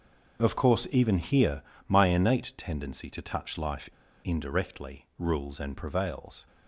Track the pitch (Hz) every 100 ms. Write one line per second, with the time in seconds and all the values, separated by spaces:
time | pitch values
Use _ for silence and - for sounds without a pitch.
0 | _ _ _ - 117 - 131 113 - 131
1 | 113 95 - 139 92 71 - - - 98
2 | 95 87 98 127 - - - 76 71 65
3 | 69 - - 78 - - 78 71 - _
4 | _ _ - 82 69 82 - - 69 69
5 | _ - 85 78 71 69 71 69 80 90
6 | 95 71 - - - _